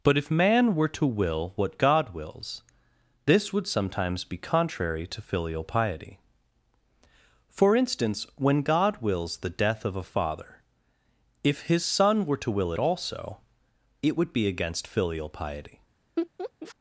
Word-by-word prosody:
But 145 0 +6
if 145 +2 -1
man 210 +7 +5
were 155 0 +3
to 155 - -1
will 90 - -1
what 100 -2 -2
God 145 - +4
wills, 80 -1 -10 0.6
this 205 +7 +5
would 200 -1 -1
sometimes 95 - -2
be 90 - -9
contrary 90 - -1
to 95 +4 -9
filial 80 -6 -4
piety: 110 -7 -3 1.3
for 200 +2 +5
instance, 120 - 0
when 140 +1 +3
God 175 +8 +3
wills 85 -7 -2
the 90 +1 -6
death 110 +3 0
of 100 -2 -3
a 95 - -4
father: 80 -3 -5 0.8
if 145 0 0
his 170 +1 +3
son 205 +2 +4
were 140 -4 -1
to - - -3
will 95 -6 -1
it 85 - -4
also, 175 +7 -2 0.6
it 150 +2 +2
would 170 0 -1
be 110 -4 +1
against 85 -3 -3
filial 80 -2 -3
piety. 75 0 -10
110 Hz, 145 wpm, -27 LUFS, -, 1.3 s, But